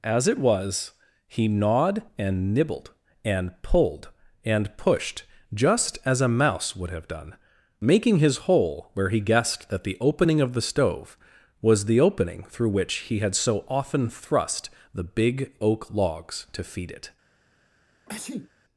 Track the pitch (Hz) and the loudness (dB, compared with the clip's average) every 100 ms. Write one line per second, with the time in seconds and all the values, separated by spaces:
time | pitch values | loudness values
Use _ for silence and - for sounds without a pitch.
0 | 110 113 147 233 131 98 98 - - _ | 0 0 0 2 2 2 0 -6 -10 _
1 | _ _ _ - 110 104 104 120 175 208 | _ _ _ -2 0 2 2 2 2 -2
2 | - - 98 95 95 113 160 73 - _ | -8 -6 -4 -2 0 0 0 -4 -10 _
3 | _ _ 110 95 90 - - 175 110 73 | _ _ -4 -2 -4 -10 2 4 4 -2
4 | - _ - _ 113 107 101 - - 123 | -18 _ -20 _ -2 0 0 -2 0 0
5 | - - - - _ 104 135 233 - - | -2 -10 -16 -20 _ 0 2 2 -2 -4
6 | 131 131 131 117 143 95 - 92 87 85 | -2 0 2 2 0 0 -6 -8 -8 -8
7 | - 78 78 - _ _ _ _ 110 196 | -10 -12 -12 -20 _ _ _ _ 4 4
8 | 233 190 151 - - 175 85 73 - 98 | 4 4 4 2 2 4 2 -2 -10 -4
9 | 95 110 101 113 117 - - 95 101 - | 0 0 2 2 2 -8 -8 -6 -6 0
10 | 131 - 165 156 131 123 - - 117 76 | 0 2 2 4 2 -2 -4 0 0 -2
11 | - - - - _ _ 110 107 101 113 | -12 -20 -20 -20 _ _ 4 4 4 4
12 | 175 - 87 85 - - 117 98 90 - | 4 2 -4 -4 -16 -4 0 0 -2 -6
13 | - 107 104 - - 101 - 135 135 147 | -4 -2 0 0 0 -2 -2 -4 -2 -2
14 | 117 - - 135 80 - - - _ - | -2 -6 -2 0 0 -8 -10 -20 _ -10
15 | 90 - 117 135 135 _ 107 110 - 101 | -6 0 0 0 -8 _ 0 0 -4 -2
16 | 92 80 - - - - 87 - 87 - | -2 -2 -12 -14 -12 -12 -10 -10 -12 -12
17 | - _ _ _ _ _ _ _ _ _ | -18 _ _ _ _ _ _ _ _ _
18 | _ 214 - 240 - _ _ | _ -14 -10 -10 -12 _ _